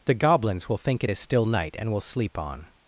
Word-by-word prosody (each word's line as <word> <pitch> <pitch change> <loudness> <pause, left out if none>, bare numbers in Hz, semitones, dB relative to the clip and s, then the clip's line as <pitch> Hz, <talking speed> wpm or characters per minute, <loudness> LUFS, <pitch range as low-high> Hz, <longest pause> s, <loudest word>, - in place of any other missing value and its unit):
The 140 - +5
Goblins 110 - +3
will 115 - -1
think 130 -3 -2
it - - +1
is 100 - 0
still 120 -3 +2
night 110 -9 -1
and 110 +1 -4
will 105 -1 -1
sleep 110 +1 -2
on. 75 0 -9
110 Hz, 250 wpm, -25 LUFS, 90-120 Hz, -, The